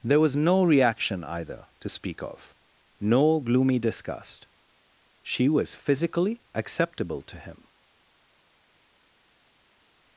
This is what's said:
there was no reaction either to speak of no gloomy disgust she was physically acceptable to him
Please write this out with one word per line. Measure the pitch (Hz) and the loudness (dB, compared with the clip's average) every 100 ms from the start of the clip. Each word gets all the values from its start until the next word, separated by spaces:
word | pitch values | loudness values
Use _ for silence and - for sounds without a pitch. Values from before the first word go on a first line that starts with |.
there | 117 147 | 4 4
was | 156 | 4
no | 139 160 190 | 2 2 4
reaction | 180 143 123 113 - 92 | 4 6 4 2 -4 -4
either | 73 85 76 58 - _ | -6 -8 -8 -12 -16 _
to | 98 | -10
speak | - 95 80 | -6 -8 -8
of | - - - _ _ _ _ _ | -10 -12 -20 _ _ _ _ _
no | 104 123 151 160 | 2 4 4 2
gloomy | 120 123 131 127 | 2 2 2 2
disgust | 113 - - 65 - - - _ _ _ _ _ _ _ | -2 -4 -10 -10 -12 -18 -20 _ _ _ _ _ _ _
she | - - 131 | -10 0 2
was | 151 85 | 2 0
physically | - - 135 165 - 190 233 _ | -4 -2 0 0 0 -2 -4 _
acceptable | 113 - - 165 - 90 80 | -8 -4 -2 -4 -4 -6 -6
to | - 90 | -10 -16
him | 85 80 _ _ _ _ _ _ _ _ _ _ _ _ _ _ _ _ _ _ _ _ _ _ _ _ _ | -16 -18 _ _ _ _ _ _ _ _ _ _ _ _ _ _ _ _ _ _ _ _ _ _ _ _ _